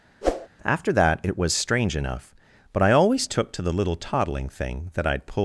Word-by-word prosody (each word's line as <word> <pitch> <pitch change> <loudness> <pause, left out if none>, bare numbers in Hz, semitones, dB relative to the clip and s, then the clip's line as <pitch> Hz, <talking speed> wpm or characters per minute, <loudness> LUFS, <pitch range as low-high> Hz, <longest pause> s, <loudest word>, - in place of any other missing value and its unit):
After - - +1
that 80 -1 +4
it 95 0 -3
was 85 -2 +1
strange 115 -8 +1
enough 65 -4 -6 0.4
but 100 - 0
I 95 - +7
always 240 - +5
took 115 -1 -2
to 95 - -7
the 85 -1 -1
little 90 -3 -1
toddling 70 -4 -3
thing 65 +10 -8
that - - -2
I'd - - -1
pulled. - - -11
90 Hz, 200 wpm, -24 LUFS, 80-110 Hz, 0.4 s, I